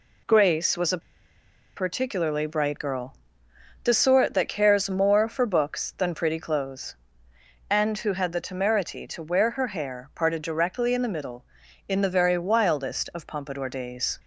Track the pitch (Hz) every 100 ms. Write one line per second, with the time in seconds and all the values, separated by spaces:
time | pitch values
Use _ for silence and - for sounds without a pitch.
0 | _ _ - 220 196 160 - - 170 180
1 | _ _ _ _ _ _ _ - 180 -
2 | 254 185 160 151 156 156 147 147 143 131
3 | 123 - _ _ _ - - - - 233
4 | 262 262 240 190 - - 208 202 196 190
5 | 202 208 226 - 240 180 147 - - -
6 | 202 165 160 160 165 151 135 135 - -
7 | _ _ - - - _ - 208 214 214
8 | 214 185 180 170 - 185 196 220 170 123
9 | 127 - 156 180 226 240 254 180 135 127
10 | 131 - 160 160 160 160 175 - 240 247
11 | 247 175 139 120 _ - - - - 196
12 | 196 180 180 180 180 226 202 147 127 -
13 | - 175 - 151 139 139 131 131 123 123
14 | - -